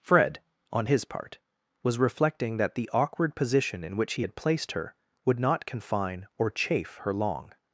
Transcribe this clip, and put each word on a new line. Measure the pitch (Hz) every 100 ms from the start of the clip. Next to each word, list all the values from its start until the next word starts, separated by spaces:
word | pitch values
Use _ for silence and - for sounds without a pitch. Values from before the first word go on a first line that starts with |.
Fred, | - 175 76 76 _ _ _
on | 117 110
his | 139
part, | - 50 - - _ _ _ _
was | 123 120
reflecting | 127 - 156 - 117 110
that | 98 -
the | 113
awkward | 113 147 - 160 -
position | 127 135 - 92
in | 82 98
which | 110
he | -
had | 101
placed | - 156 160 -
her | - - _ _ _
would | - 120
not | 127 160
confine | - 117 - 104 95 90 95 -
or | 113
chafe | - - 139 82 -
her | 101
long. | 98 107 73 65 - _